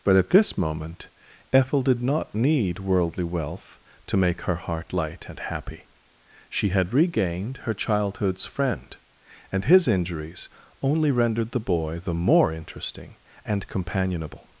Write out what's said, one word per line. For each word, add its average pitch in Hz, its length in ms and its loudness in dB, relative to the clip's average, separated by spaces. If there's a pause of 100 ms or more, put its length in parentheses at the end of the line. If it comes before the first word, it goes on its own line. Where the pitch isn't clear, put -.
But 98 120 4
at 92 160 4
this 214 260 4
moment 80 520 -4 (440)
Ethel 135 300 4
did 123 180 2
not 143 320 -2
need 110 460 2
worldly 92 440 2
wealth 85 560 -4 (280)
to 107 100 0
make 90 240 2
her 90 140 0
heart 82 380 -6
light 80 360 -4
and 80 100 -12
happy, - 480 -8 (640)
she - 200 -2
had 95 240 0
regained 113 640 0
her - 160 -4
childhood's 101 720 -2
friend, 110 520 -4 (540)
and 98 140 -2
his 175 220 6
injuries 87 640 -2 (320)
only 151 300 2
rendered 117 400 2
the - 80 0
boy 82 400 0
the 87 140 -2
more 98 380 4
interesting - 680 -10 (280)
and 101 220 -2
companionable. 92 840 -2 (100)